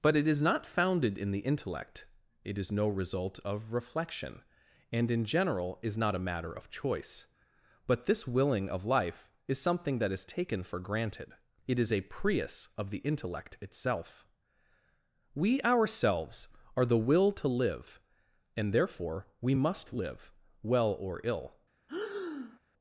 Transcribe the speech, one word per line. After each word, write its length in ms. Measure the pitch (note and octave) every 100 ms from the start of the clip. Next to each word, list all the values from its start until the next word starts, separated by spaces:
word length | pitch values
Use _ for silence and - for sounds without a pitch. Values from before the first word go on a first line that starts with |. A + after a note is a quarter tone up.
But 140 | D3+
it 120 | D3+ D3+
is 140 | D3
not 240 | D#3 B3+
founded 520 | - - F#3 F3+ B2 G2
in 140 | G2+
the 140 | G2+
intellect, 600 | C3 D3 - D2+ - - - - _ _
it 140 | - G2+
is 140 | F#2
no 160 | G2+ G#2+
result 520 | G2 F#2 F#2 F#2 -
of 280 | G2+ G#2 A2
reflection, 680 | A#2 A#2+ D#3+ E3 - C2 - _ _ _ _ _
and 200 | A#2 A#2
in 140 | A#2
general 540 | A2 D#3+ F#3+ G2+ F2+ -
is 140 | A2+ G#2+
not 180 | A2
a 100 | F#2
matter 260 | F#2 E2+ E2+
of 200 | - -
choice; 560 | - C#3 E2+ - - - _ _ _ _ _
but 220 | - B2 -
this 180 | A3+
willing 420 | - B2 C#3+ A2 G2
of 160 | F2+
life 480 | G2+ C3 F2 - - _ -
is 140 | C3+
something 380 | F3+ F3 - B2+
that 120 | G#2
is 140 | F#2+
taken 380 | - - F3+ G2+
for 160 | F2+ F#2
granted: 540 | F#2 A2 A2+ - - - _ _ -
it 120 | B2
is 140 | A2+
a 80 | G#2
prius 680 | - - G3+ E3 D2+ - - -
of 120 | G#2
the 80 | G2+
intellect 540 | C#3+ D3+ F2+ D#2+ - -
itself. 680 | - - B2+ G2+ - - _ _ _ _ _ _ _ _ _ _ _
We 260 | C#3 F#3+ C4+
ourselves 840 | A#3 B3 G#3+ - A2+ F2 D#2+ - - - -
are 100 | -
the 120 | B2 A#2
will 340 | A2+ E3 G3+
to 140 | G3 C#3
live, 520 | B2 A#2 C2 - - _ _ _ _ _ -
and 160 | G#2+
therefore 540 | A2 F3+ - E2+ E2 - _
we 140 | B2
must 400 | C3+ D3 D#3+ -
live, 400 | - E2+ B1 - - _ _
well 320 | G#2+ B2 A2
or 260 | F#2+ F#2+ F2
ill. 360 | A#2+ F#2+ B1+ - _ _ _ E4 G#4+ G4+ F4+ C#4+ A#3 A3+ _ _